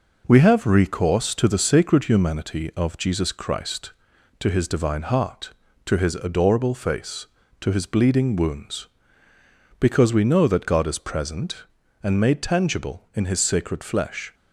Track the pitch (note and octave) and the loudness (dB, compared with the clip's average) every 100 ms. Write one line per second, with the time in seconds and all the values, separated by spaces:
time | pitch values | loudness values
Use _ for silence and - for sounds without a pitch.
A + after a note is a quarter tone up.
0 | _ _ - B2 F3+ A#3 A#2 G2 F#2 - | _ _ 6 8 8 4 4 4 4 0
1 | E2+ G2+ - - A2+ G2 - D3 F3 D3+ | 0 0 -2 0 0 0 2 2 4 2
2 | - A2 F2 D#2 - D#2+ D#2+ - E2+ - | 4 2 2 -2 -8 -8 -8 -4 -4 -2
3 | F#2+ F2+ F2+ - - - - - - _ | -4 -2 -4 -6 -6 -6 -6 -12 -14 _
4 | _ _ _ _ G#2 F2+ E2 E2 D#2+ D2+ | _ _ _ _ -2 0 -2 -2 -2 -4
5 | E2 B2+ G2+ - - _ _ _ - F#2+ | -2 -2 -2 -10 -20 _ _ _ -2 0
6 | F2+ D#2+ F2+ F2 F#2 A#2 B2+ B2+ - B1+ | 0 -2 -4 2 2 2 -2 -4 -4 -6
7 | - - - _ _ _ - G2 F2+ A2 | -8 -14 -16 _ _ _ -2 -2 -2 2
8 | B2 C3 C3 F#2+ E2 C#2+ C#2 - - _ | 2 2 0 0 -2 -4 -12 -14 -16 _
9 | _ _ _ _ _ _ _ _ B2 - | _ _ _ _ _ _ _ _ 0 2
10 | A#2 A2+ G#2+ F3 C#3+ F2+ - E2 D#2 - | 2 4 2 2 2 0 0 0 0 -6
11 | - D#2+ D2+ D#2 D#3 - - _ _ _ | -8 -6 -6 -8 -10 -12 -18 _ _ _
12 | G#2 G2 A2 C#3+ - F3+ F#3 F2 C#2+ D2 | -2 2 2 0 -2 -2 0 -4 -8 -12
13 | _ - F#2+ F#2+ - F#2 - F2 - G#2+ | _ -6 -4 -2 0 -2 -4 -10 -4 -4
14 | D2+ - - _ _ | -4 -10 -16 _ _